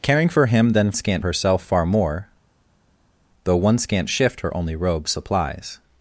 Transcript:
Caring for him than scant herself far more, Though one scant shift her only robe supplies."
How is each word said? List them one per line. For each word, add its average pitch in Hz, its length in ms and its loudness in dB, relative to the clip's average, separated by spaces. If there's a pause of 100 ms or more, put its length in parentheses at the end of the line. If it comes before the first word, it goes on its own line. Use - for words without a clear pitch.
Caring 156 280 2
for 147 180 2
him 117 240 4
than 104 240 2
scant - 280 -2
herself 92 440 0
far 87 220 0
more, 90 420 0 (1160)
Though 90 140 2
one 107 220 2
scant 95 280 -2
shift - 340 -2
her - 140 -4
only 82 200 -4
robe 82 320 -2
supplies." - 720 -6 (200)